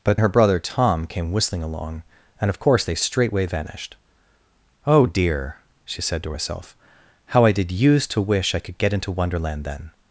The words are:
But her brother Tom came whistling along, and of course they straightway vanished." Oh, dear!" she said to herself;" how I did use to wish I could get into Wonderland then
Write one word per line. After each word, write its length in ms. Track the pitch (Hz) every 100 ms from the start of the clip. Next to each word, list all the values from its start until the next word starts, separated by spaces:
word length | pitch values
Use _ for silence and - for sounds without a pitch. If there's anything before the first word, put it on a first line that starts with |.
But 140 | - 104
her 100 | 107
brother 300 | 107 107 90
Tom 480 | - - 123 82 80
came 240 | - 82
whistling 320 | 104 - 90
along, 400 | 80 80 78 80 - _ _ _
and 80 | 104
of 100 | -
course 260 | 147 123
they 100 | -
straightway 520 | 82 - - 117 101 92
vanished." 500 | 82 80 80 - - _ _ _ _ _ _ _ _ -
Oh, 200 | 151 131
dear!" 500 | 95 90 73 67 - _ _
she 160 | - -
said 220 | - 80
to 100 | 78
herself;" 460 | 76 - 85 - _ _ _ _ _ _
how 140 | 123
I 80 | 117
did 180 | 101 90
use 340 | 90 139 147 -
to 120 | -
wish 340 | 98 98 90
I 40 | 90
could 200 | - -
get 140 | 101
into 180 | 101 -
Wonderland 540 | 92 90 85 80 73
then 260 | 73 71 80 _ _